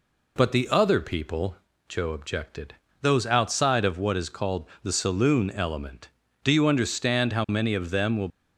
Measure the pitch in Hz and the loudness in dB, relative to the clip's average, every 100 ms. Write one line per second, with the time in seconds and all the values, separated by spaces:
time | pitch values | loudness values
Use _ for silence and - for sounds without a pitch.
0 | _ _ _ - 127 123 120 170 208 135 | _ _ _ 0 2 2 2 2 4 2
1 | - 85 76 101 92 87 _ _ _ - | 0 -6 -4 -4 -4 -6 _ _ _ -4
2 | 82 76 - 85 71 - 76 - _ _ | -4 -6 -6 -8 -8 -14 -14 -18 _ _
3 | 139 139 110 120 107 - 139 123 101 90 | 0 0 2 2 2 0 2 2 0 0
4 | 104 92 85 - 98 92 78 - 98 - | -2 0 -4 -4 -4 -4 -6 -10 -4 -2
5 | 98 92 135 143 98 107 85 76 69 65 | -2 2 2 4 0 -2 -4 -4 -8 -14
6 | - _ _ _ 139 151 151 143 107 - | -20 _ _ _ 2 4 4 2 0 -2
7 | 127 123 123 110 110 107 113 104 87 98 | 0 0 0 -2 -2 0 0 -2 -2 0
8 | 104 110 95 _ _ | 0 0 -4 _ _